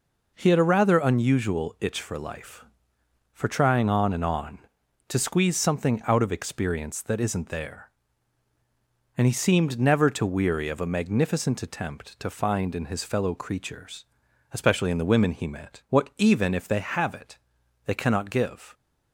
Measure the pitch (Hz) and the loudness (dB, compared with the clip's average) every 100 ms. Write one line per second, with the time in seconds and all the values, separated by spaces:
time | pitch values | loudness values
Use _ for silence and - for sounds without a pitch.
0 | _ _ _ _ 185 170 165 185 202 170 | _ _ _ _ 4 4 4 4 4 4
1 | 139 123 120 135 107 85 80 - 95 - | 4 2 4 2 2 -2 -4 -4 -6 -6
2 | - 78 73 78 - - - _ _ _ | -10 -10 -10 -12 -18 -20 -20 _ _ _
3 | _ _ _ _ 117 - 135 127 107 104 | _ _ _ _ -4 2 2 4 2 2
4 | 101 87 85 78 73 73 _ _ _ _ | 2 0 -2 -2 -6 -18 _ _ _ _
5 | _ 127 - 180 185 165 - 147 139 113 | _ -4 0 0 0 0 -2 0 -2 -2
6 | - 113 110 90 - - 92 82 76 - | 2 2 2 -4 -8 -4 -2 -2 -6 -10
7 | - 110 117 90 80 82 73 - - _ | -6 -4 -2 -4 -6 -8 -10 -14 -20 _
8 | _ _ _ _ _ _ _ _ _ _ | _ _ _ _ _ _ _ _ _ _
9 | _ - 123 120 - 180 160 120 131 147 | _ 0 2 2 2 2 4 4 4 6
10 | 151 - 104 92 95 80 76 76 87 87 | 4 2 0 2 2 0 -2 -4 -2 -2
11 | 87 107 160 160 - 120 - - 85 71 | 0 0 0 0 -2 -4 -6 -8 -10 -10
12 | - - 95 - 104 98 92 85 82 92 | -18 -12 -12 -4 -2 0 -2 -4 -8 -8
13 | - 104 95 87 - 95 - 82 - - | -4 -2 -2 -6 -8 -8 -8 -16 -18 -20
14 | _ _ _ _ _ - 117 101 92 85 | _ _ _ _ _ 0 2 2 0 0
15 | 82 113 98 - 82 71 73 - _ 139 | 2 2 2 -2 -8 -10 -18 -20 _ 0
16 | 139 - 208 170 92 90 - 104 - - | 0 0 2 4 0 -2 -4 -6 -4 -4
17 | 147 - - - _ _ _ _ - 101 | -4 -8 -20 -20 _ _ _ _ -8 -2
18 | 123 101 101 127 117 - - _ _ _ | 0 0 -2 -2 -4 -6 -20 _ _ _
19 | _ | _